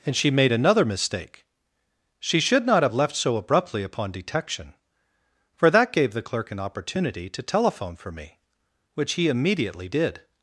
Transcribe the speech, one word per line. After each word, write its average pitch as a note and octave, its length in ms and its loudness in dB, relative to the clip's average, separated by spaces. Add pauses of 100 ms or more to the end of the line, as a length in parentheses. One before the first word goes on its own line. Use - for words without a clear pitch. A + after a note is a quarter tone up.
And C#3 100 -2
she D3 160 2
made C3+ 200 4
another D#3+ 340 4
mistake. - 600 -6 (720)
She - 200 0
should B3 260 2
not G#3 180 4
have A#2+ 100 0
left C#3 220 0
so A#2+ 220 0
abruptly C3+ 460 0
upon G2 280 -6
detection, F2+ 640 -8 (800)
for E3 140 6
that A#3 240 4
gave C3 200 2
the A2+ 80 -4
clerk - 300 -6
an G2 80 -8
opportunity G2 720 -6
to - 140 -10
telephone F#3 520 -2
for - 160 -12
me, D#2+ 280 -14 (560)
which D3 180 -2
he E3+ 140 2
immediately B2 640 0
did. C#3+ 340 -2 (220)